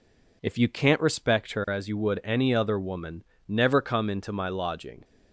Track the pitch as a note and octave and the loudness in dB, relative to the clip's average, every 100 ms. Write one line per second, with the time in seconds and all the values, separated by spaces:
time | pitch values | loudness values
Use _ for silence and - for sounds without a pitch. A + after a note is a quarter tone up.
0 | _ _ _ _ - - A#2+ - C#3 D3 | _ _ _ _ -4 2 0 4 2 4
1 | - - - A2 - - G2+ G2+ G2 G#2 | 2 0 0 0 0 -4 -2 -4 -4 -2
2 | G#2+ G2 - A#2 C3 A#2 G#2+ G2+ F#2+ F#2 | 0 0 0 0 2 2 2 -2 -2 -6
3 | E2 E2+ - _ - G#2+ B2+ C#3 - A#2 | -8 -12 -16 _ -4 2 4 4 2 -2
4 | G#2+ G2 G#2 G2+ F#2 F#2+ F2 E2 C2+ A1+ | -2 -4 -6 -6 -4 -4 -4 -6 -12 -18
5 | - _ _ | -20 _ _